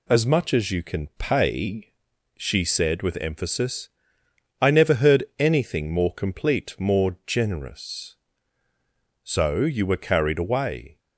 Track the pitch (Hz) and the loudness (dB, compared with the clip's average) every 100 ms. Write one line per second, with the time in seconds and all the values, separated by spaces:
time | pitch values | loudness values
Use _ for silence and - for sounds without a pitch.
0 | _ 120 117 160 - 127 101 92 - 82 | _ 2 4 0 2 -2 0 -4 -4 -6
1 | 73 _ - 135 80 58 98 110 - _ | -8 _ 0 2 2 0 -6 -8 -14 _
2 | _ _ _ _ - 101 85 - 80 82 | _ _ _ _ -2 -2 0 0 0 0
3 | 92 - 80 78 87 - 127 - - _ | -4 -4 -8 -6 -8 -4 -6 -6 -14 _
4 | _ _ _ _ _ _ 139 151 156 127 | _ _ _ _ _ _ 4 6 4 6
5 | 143 139 - - 151 160 117 80 76 85 | 6 4 2 -2 2 2 0 -4 -2 0
6 | 87 - 98 - 156 127 - - 95 98 | 0 0 -6 -2 -2 -2 -4 -4 0 2
7 | 95 90 - 120 110 85 64 - - - | 2 -2 -4 -2 -2 -4 -8 -14 -16 -16
8 | - _ _ _ _ _ _ _ _ _ | -16 _ _ _ _ _ _ _ _ _
9 | _ _ - - 78 76 151 123 95 92 | _ _ -6 0 0 0 -2 0 0 -2
10 | - 87 78 78 90 127 135 64 62 _ | 2 2 2 0 -2 -2 -2 -8 -14 _
11 | _ | _